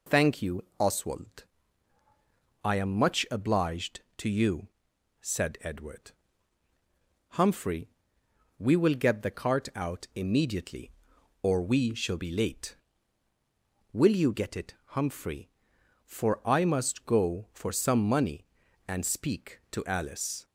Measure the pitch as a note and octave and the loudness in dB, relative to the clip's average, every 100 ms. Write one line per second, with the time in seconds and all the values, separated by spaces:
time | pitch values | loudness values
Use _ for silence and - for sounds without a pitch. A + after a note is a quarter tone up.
0 | - C#3+ D3+ - F#2+ F2+ - _ G2+ - | 2 4 4 2 -4 -4 -8 _ 0 0
1 | - C2 - - _ _ _ _ _ _ | -6 -10 -12 -20 _ _ _ _ _ _
2 | _ _ _ _ _ _ G#2 G2+ G2 G2 | _ _ _ _ _ _ 0 0 0 2
3 | D#3+ - - A#2 G#2+ G#2 E2+ E2+ - - | 2 2 -4 -4 0 2 2 -4 -10 -12
4 | _ - A2 G2+ A2 E2 - _ _ _ | _ -6 -2 2 2 0 -8 _ _ _
5 | _ _ - - E2+ - E2 D2 D2+ - | _ _ -8 -4 -4 -4 -10 -10 -12 -14
6 | - _ _ _ _ _ _ _ _ _ | -20 _ _ _ _ _ _ _ _ _
7 | _ _ _ - F#3+ - G2 E2 - _ | _ _ _ 2 2 2 -4 -4 -8 _
8 | _ _ _ _ _ _ A2 E3+ E3 C3+ | _ _ _ _ _ _ 2 4 4 4
9 | B2 G#2+ G#2 - B2+ C3+ - G#2 F2 F#2 | 2 2 -4 -4 0 0 -2 -6 -6 -6
10 | - - F#2+ A#2+ D#3 G2 - B1+ - - | -10 -6 0 2 2 -2 -6 -12 -14 -20
11 | _ _ _ _ G2 F#2 F2+ C3 A#2+ A2 | _ _ _ _ 2 2 2 2 2 -2
12 | - F2 F2 F2+ G#2 - - - _ _ | -4 -4 -4 -2 -2 -2 -16 -16 _ _
13 | _ _ _ _ _ _ _ _ _ G#2 | _ _ _ _ _ _ _ _ _ 4
14 | F3+ G3+ C#3+ G#2 F#2+ - - _ _ C3+ | 6 6 2 2 -4 -6 -10 _ _ -2
15 | C#3+ - - C#2+ - _ _ _ _ _ | -2 -2 -8 -8 -12 _ _ _ _ _
16 | _ - A2+ - A2 C#3+ F3+ C#3 B2 - | _ -2 0 0 2 2 2 0 -2 -6
17 | - A2+ F2+ F2 - - F#2+ - - A#2+ | 2 2 4 -2 -10 -8 -6 -2 2 2
18 | G#2 C3+ G#2+ D2 _ _ _ _ - F#2 | 4 2 0 -4 _ _ _ _ -6 -4
19 | - - D3 G2 - - _ - - F#2 | -2 -4 -4 -6 -10 -20 _ -8 -4 -4
20 | D2+ - - - - | -4 -8 -8 -10 -12